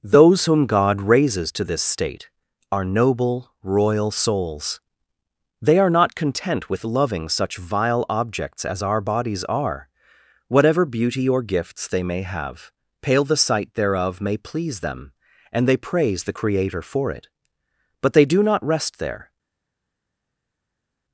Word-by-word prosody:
Those 160 - +8
whom 155 -4 +4
God 100 -1 +2
raises 110 - +3
to - - -4
this - - -2
state - - -3 0.4
are 100 -1 -1
noble 125 +4 0
royal 105 +2 +1
souls. 90 -10 -2 0.8
They 155 +3 +5
are 195 -2 +5
not 170 +1 +4
content 145 -5 -3
with - - -5
loving 115 - -1
such - - -1
vile 115 +7 -1
objects 110 -1 -4
as 95 - -5
our 105 +2 -1
bodies 105 -2 -3
are, - - -4 0.6
whatever 155 +7 +5
beauty 120 0 -2
or 130 0 +2
gifts 95 -6 -5
they 90 -1 -2
may 90 +1 -4
have; 95 -3 -9 0.3
pale 135 +2 +3
the 155 +2 +1
sight 105 -7 +2
thereof 95 -2 -1
may 100 +1 -2
please 155 -3 -7
them, 65 -2 -8 0.4
and 120 +2 0
they 130 0 +5
praise 105 - -1
the - - -5
Creator 95 -5 -2
for 135 -1 -3
it; - - -12 0.7
but 135 - +1
they 150 -2 +8
do 175 +8 +3
not 210 -1 +2
rest 160 +1 -2
there. - - -8
115 Hz, 145 wpm, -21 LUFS, 100-140 Hz, 0.8 s, Those